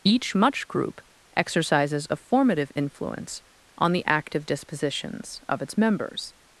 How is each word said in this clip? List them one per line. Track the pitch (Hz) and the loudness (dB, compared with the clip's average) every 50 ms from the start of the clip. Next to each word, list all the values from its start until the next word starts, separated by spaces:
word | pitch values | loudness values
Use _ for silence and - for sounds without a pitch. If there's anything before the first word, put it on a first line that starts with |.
| _ | _
Each | 196 226 247 - - - | 4 4 4 0 0 2
much | 190 208 277 277 - - | 4 4 4 2 0 -8
group | - - - - - - - - _ _ _ _ _ _ | -4 -4 -2 -2 -2 -6 -12 -20 _ _ _ _ _ _
exercises | - 170 - - 175 156 - 160 143 143 143 147 147 147 - | -2 -2 0 0 -2 2 4 4 4 4 2 -2 -4 -2 -4
a | - | -6
formative | - - - - 262 277 247 185 151 143 139 - | -6 -2 0 2 4 4 4 4 2 0 -2 -2
influence | 147 143 143 - - - - 55 - - - - - _ _ _ _ _ _ _ | -2 -2 -2 -4 -6 -8 -8 -6 -8 -10 -12 -12 -16 _ _ _ _ _ _ _
on | - 170 170 | 0 2 2
the | 175 180 - | 2 2 2
active | - 151 151 - - - 151 151 | 2 0 0 0 -2 -6 -6 -2
dispositions | - 147 143 - - 156 147 - 143 - - - - - - - - - - - | -2 -4 -4 -4 -12 -6 -4 -2 -2 -2 -4 -8 -8 -10 -10 -12 -14 -16 -14 -4
of | - 139 - | -4 -2 -2
its | 139 - - | -2 -4 0
members. | - 220 226 208 143 - - - - - - - _ _ _ _ _ | 2 2 2 2 0 -2 -6 -8 -10 -12 -12 -18 _ _ _ _ _